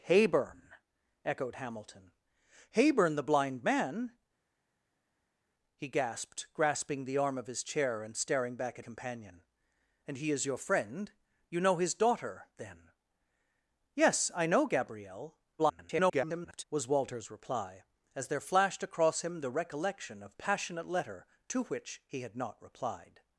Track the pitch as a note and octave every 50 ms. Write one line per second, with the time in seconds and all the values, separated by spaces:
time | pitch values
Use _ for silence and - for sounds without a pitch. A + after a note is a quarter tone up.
0 | - - E3+ G3+ A3 G3+ E3+ D3 A2+ - - - - - - - _ _ _ _
1 | _ _ _ _ _ D3+ C#3+ - C#3 B2 A2+ - C3+ A#2+ A2+ G#2+ G#2 - - G2+
2 | F#2+ - _ _ _ _ _ _ _ _ _ - - _ - G#3+ C4 D#4 D4+ A#3
3 | F3+ E3 D3+ D3 C3 C#3+ D3+ C#3+ C#3 C3+ C3 B2 A#2 G3 C4+ C#4+ G3 C3+ D3 G#3+
4 | B3 A#3 _ _ _ _ _ _ _ _ _ _ _ _ _ _ _ _ _ _
5 | _ _ _ _ _ _ _ _ _ _ _ _ _ _ _ _ D3 C3+ - D3+
6 | C3 A#2 A2 - - _ - - - _ _ - D#3 D3+ C#3+ - - - D3+ C3+
7 | C3+ C3 C3 C#3 C#3+ C#3 C3+ C3 A2+ B2+ A#2 - - - - D3+ C#3+ C3 A2+ G#2+
8 | G#2+ A2 A2 - - - D3+ C3+ B2 B2 B2 A#2 B2+ A#2+ - - A2+ A#2+ A2+ -
9 | - B2+ B2 A#2 G#2+ F#2+ F2+ F2 _ _ _ _ _ _ _ _ _ _ _ _
10 | _ - C#3+ B2 D3+ D3+ D3 C3 B2 C#3 C3 A2+ - - G3 E3+ A2+ G2+ B2 F3
11 | G#3 - _ _ _ _ _ _ _ _ E3 E3+ F#3 F#3+ F#3 D#3+ F3+ E3 - -
12 | G#3+ A#3+ A#3 - C#3 A2 F#2 F2+ - _ _ - A#2 G2 F2 E2+ E2+ E2+ _ _
13 | _ _ _ _ _ _ _ _ _ _ _ _ _ _ _ _ _ _ _ -
14 | D#4+ C4+ - - - - - F3+ E3 E3 F3+ A#3+ D4+ B3+ E3 C3+ A#2 - A2+ G#2+
15 | G2+ F#2+ F#2 G2+ C3+ D#3+ _ _ _ _ _ - D#3 D3+ - - - - - D#3+
16 | F3+ F#3 F3 C#3 B2+ D#3+ E3 E3+ F3 - - - - _ D3+ D3 A#2+ A#2 C#3+ C#3
17 | C3 - B2+ A#2 G#2 - A2 G2+ - - C3 A2+ G2+ F#2 F#2+ F#2+ _ _ _ _
18 | _ _ _ C#3 C3 - D3+ C#3 - - F#3 F#3 G3 F#3+ - - G3+ - - -
19 | E3 D#3+ D#3 - - E3+ F3 E3+ C#3 B2+ A#2+ D3+ E3+ - D3 D3 E3+ G3 F#3+ -
20 | - - A2 G2+ G2+ G2+ _ - - - G3+ F3+ - - F3 E3 E3+ D#3+ F3 F3+
21 | C#3+ A2+ G2 F2+ - _ _ _ _ _ - C4 A#3+ - C#3+ A#2+ _ - - -
22 | _ _ - C3 B2 A2 G2+ B2 B2+ G#2+ - _ - F#2 _ - C3+ A#2+ G2+ E2+
23 | F2+ F#2 F#2 - _ _ _